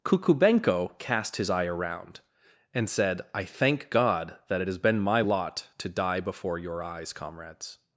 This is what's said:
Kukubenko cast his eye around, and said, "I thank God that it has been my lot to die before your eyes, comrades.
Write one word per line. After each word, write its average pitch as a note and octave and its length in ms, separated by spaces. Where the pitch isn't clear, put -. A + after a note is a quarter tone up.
Kukubenko F3 920
cast A2 380
his F#2+ 140
eye F2+ 160
around, F2 560
and A2+ 160
said, F#2+ 320
"I G2+ 100
thank C3+ 460
God F#2+ 480
that F#2 140
it F#2 60
has F#2 100
been A2 220
my G2+ 220
lot F#2+ 580
to - 100
die F#2 320
before F#2 380
your E2+ 260
eyes, E2+ 300
comrades. E2 640